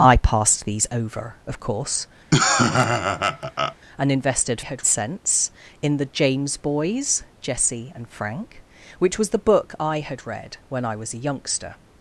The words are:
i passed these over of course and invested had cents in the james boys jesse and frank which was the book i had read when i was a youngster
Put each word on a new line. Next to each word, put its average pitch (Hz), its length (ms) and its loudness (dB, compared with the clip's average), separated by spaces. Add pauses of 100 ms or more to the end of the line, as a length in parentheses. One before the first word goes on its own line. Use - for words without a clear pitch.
i 127 160 10
passed - 480 2
these 107 260 -2
over 113 440 -6 (100)
of - 140 -8
course - 480 -4 (1900)
and 139 120 2
invested 131 520 0
had - 260 -10
cents - 680 -2 (300)
in 147 160 2
the 139 80 0
james 139 500 0
boys 165 680 -2 (180)
jesse 123 520 -4
and 120 140 -12
frank 110 560 -8 (360)
which 185 200 2
was 214 120 0
the 214 80 0
book - 380 4
i 156 220 -2
had 147 260 -8
read 104 320 -10 (120)
when 123 160 -4
i 110 100 -4
was 110 180 -8
a 117 60 -8
youngster 123 560 -6 (260)